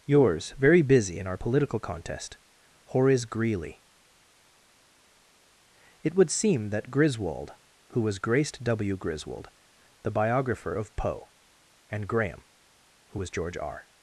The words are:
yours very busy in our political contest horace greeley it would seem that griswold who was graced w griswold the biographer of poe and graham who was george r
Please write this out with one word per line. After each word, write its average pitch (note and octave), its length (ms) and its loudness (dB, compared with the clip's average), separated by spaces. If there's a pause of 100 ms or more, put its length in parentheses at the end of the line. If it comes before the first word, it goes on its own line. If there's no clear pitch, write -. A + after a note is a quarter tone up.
yours B2 520 4
very D#3 240 8
busy A2+ 380 4
in F#2+ 80 -6
our F#2 100 -4
political A#2+ 440 0
contest - 580 -10 (480)
horace C3 400 4
greeley G#2+ 580 -4 (2250)
it D#3+ 120 -4
would F3+ 160 6
seem C3 380 0
that G#2 220 -6
griswold A2+ 640 0 (380)
who B2 100 0
was G#2 160 -2
graced C3 440 -2
w A2 340 -2
griswold D#2 520 -8 (540)
the A2 80 -4
biographer A2 640 -2
of G#2 200 -6
poe - 360 -6 (580)
and G#2 180 -6
graham G2+ 380 -4 (640)
who G#2 120 -10
was F#2 120 -6
george E2+ 280 -6
r - 280 -10 (160)